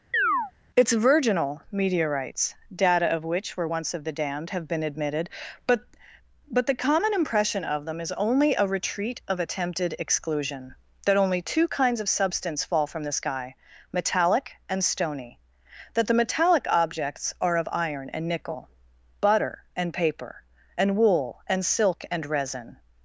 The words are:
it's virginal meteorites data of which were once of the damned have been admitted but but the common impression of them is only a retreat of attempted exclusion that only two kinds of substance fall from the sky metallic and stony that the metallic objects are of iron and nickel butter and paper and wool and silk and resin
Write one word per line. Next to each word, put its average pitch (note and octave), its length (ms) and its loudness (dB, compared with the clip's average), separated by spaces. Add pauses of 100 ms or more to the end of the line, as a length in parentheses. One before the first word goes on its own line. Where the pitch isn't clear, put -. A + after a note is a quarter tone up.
(760)
it's B3 160 6
virginal A3 680 2 (100)
meteorites E3 840 -2 (200)
data F3 300 4
of E3 180 0
which E3+ 320 -4
were E3+ 120 -2
once E3 280 -4
of D3+ 120 -8
the D3+ 80 -4
damned D3 380 -4
have F3 180 -6
been D#3 160 -2
admitted D3+ 440 -2 (380)
but A#3+ 160 2 (640)
but B3 180 0
the C4+ 120 -2
common E4+ 340 2
impression G#3 520 0
of D3 200 -2
them D#3+ 140 -4
is E3 140 -6
only C4 420 2
a G3+ 140 2
retreat G3+ 580 -4
of F3+ 140 -2
attempted F3 580 -2
exclusion C#3 760 -4 (280)
that G3 120 4
only F#3 260 2
two E4 240 0
kinds B3 320 0
of G#3 100 -4
substance F#3 540 -2
fall D#3 240 0
from D#3 160 -8
the D3 80 -4
sky C3+ 460 -6 (340)
metallic F#3 640 2 (140)
and F#3 160 0
stony C#3+ 560 -4 (540)
that A3+ 120 4
the A#3 140 4
metallic D#4 480 2
objects D#3+ 720 0
are F3 160 2
of E3 160 0
iron D3+ 360 -2
and E3 200 -4
nickel E3 400 -6 (520)
butter G3+ 440 2 (100)
and F3 180 -2
paper - 520 -2 (320)
and G3 200 2
wool F3+ 520 4
and F#3 160 0
silk - 480 0
and E3 120 -2
resin C3 520 -4 (280)